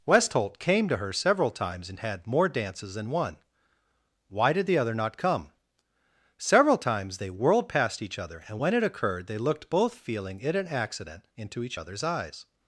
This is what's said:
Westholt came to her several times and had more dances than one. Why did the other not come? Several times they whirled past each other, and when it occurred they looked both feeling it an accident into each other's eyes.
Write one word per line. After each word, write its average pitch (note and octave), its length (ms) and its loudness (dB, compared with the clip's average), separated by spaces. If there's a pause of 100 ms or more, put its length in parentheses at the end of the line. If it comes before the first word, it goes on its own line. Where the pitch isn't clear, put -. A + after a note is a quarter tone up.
Westholt D3 500 4
came G3+ 300 2
to C#3 100 0
her G2 160 -6
several F3+ 380 2
times F2+ 380 -6
and F#2+ 100 -10
had G2+ 260 -6
more D#3 240 2
dances G2+ 460 -6
than G#2+ 140 -6
one. C3+ 280 -2 (920)
Why A2+ 240 2
did F#3 140 0
the F3+ 120 4
other A#2 160 2
not A2 240 -2
come? C#3 340 -2 (840)
Several C#4 400 6
times G2 400 -2
they F#2+ 120 -6
whirled C3+ 380 4
past B2 340 0
each G2+ 160 -8
other, E2 300 -10
and G#2+ 140 -6
when E3 160 2
it A#3+ 80 2
occurred F#2 440 -2
they G#2+ 120 -6
looked C#3+ 320 -2
both G#3+ 240 2
feeling G2 460 -6
it D3+ 140 -2
an G3 120 -2
accident G#2 680 -6
into A#2 280 -8
each B2 160 -8
other's F2 260 -8
eyes. D3+ 440 -6 (220)